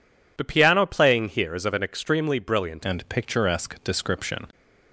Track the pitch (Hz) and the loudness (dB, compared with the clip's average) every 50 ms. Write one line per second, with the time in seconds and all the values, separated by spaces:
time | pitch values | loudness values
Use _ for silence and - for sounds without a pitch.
0 | _ _ _ _ _ _ _ - 139 - - 156 151 160 175 196 196 - - - | _ _ _ _ _ _ _ -10 -10 0 4 6 6 6 6 4 2 0 2 4
1 | 156 139 123 117 110 101 - 123 95 78 82 90 90 104 95 98 98 - - - | 6 6 6 4 0 -2 -2 -2 -2 -2 -4 -4 -4 -2 -2 -2 -4 -4 -6 -10
2 | - - 156 160 160 151 139 123 98 - 113 107 92 82 80 78 - 98 92 85 | -2 -2 -2 0 0 -2 -2 -4 -2 -2 -2 0 0 -2 -8 -6 -4 -4 -4 -4
3 | - _ - 123 - - - 120 107 92 85 80 - - - - _ - 92 - | -4 _ -4 -4 -4 -2 -2 0 2 2 0 -2 -4 -10 -14 -10 _ -4 -4 -4
4 | - - 92 - - - - - - - - _ _ _ _ _ _ _ | -2 -4 -4 -4 -4 -8 -8 -8 -10 -16 -20 _ _ _ _ _ _ _